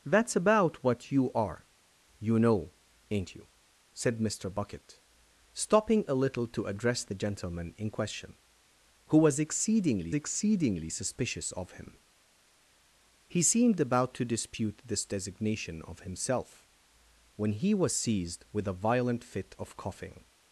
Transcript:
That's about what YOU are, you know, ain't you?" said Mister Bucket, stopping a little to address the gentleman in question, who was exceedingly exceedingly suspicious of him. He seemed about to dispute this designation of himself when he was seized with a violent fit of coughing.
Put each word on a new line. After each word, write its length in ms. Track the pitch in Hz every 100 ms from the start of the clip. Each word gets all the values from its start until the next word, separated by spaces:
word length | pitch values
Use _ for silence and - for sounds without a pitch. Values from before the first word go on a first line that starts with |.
That's 320 | 143 196 233
about 480 | 202 180 220 170 -
what 280 | 127 117 -
YOU 200 | 139 127
are, 340 | 113 101 - _ _ _ _ _ _
you 220 | 104 113
know, 320 | 117 107 - _ _ _ _
ain't 240 | 104 90
you?" 140 | - - _ _ _ _
said 260 | - 131 113
Mister 300 | 110 - 98
Bucket, 500 | 101 104 85 - - _ _ _ _ _
stopping 520 | - - 214 214 220 196
a 80 |
little 320 | 131 131 127 117
to 180 | -
address 380 | 95 104 117 123
the 100 | -
gentleman 640 | 98 107 101 90 85 85 -
in 140 | 107
question, 440 | - 107 - - - _ _ _ _ _ _ _
who 120 | 156
was 200 | 156 139
exceedingly 720 | 151 - - 220 175 104 82
exceedingly 760 | 147 - - 208 214 139 87 80
suspicious 600 | - - - 123 87 -
of 220 | - 90
him. 260 | - - - _ _ _ _ _ _ _ _ _ _ _ _ _
He 140 | 175
seemed 380 | 165 226 240 180
about 340 | 131 123 127
to 180 | - 123
dispute 500 | 113 - - 110 - 120
this 180 | 104
designation 760 | - 101 98 90 107 107 - 80
of 180 | 76 90
himself 680 | - 90 - 123 - - _ _ _ _ _ _ _
when 200 | - 107
he 200 | 104 185
was 240 | 208 143 -
seized 480 | - 104 85 - -
with 160 | 104 98
a 100 | 92
violent 460 | 107 123 123 120
fit 320 | - 101 - -
of 180 | 101 -
coughing. 500 | 101 - 92 - - _ _